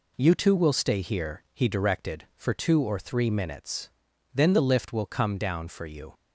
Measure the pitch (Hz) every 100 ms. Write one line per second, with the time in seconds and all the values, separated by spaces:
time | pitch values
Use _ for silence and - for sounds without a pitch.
0 | _ - 139 175 202 190 165 131 - 104
1 | 90 101 78 76 _ - 120 98 101 92
2 | - 78 - _ - - - 160 113 101
3 | - 123 117 104 85 73 - - - _
4 | _ _ _ 123 160 185 131 127 - 113
5 | 104 - 107 98 98 85 85 - 82 76
6 | 73 - _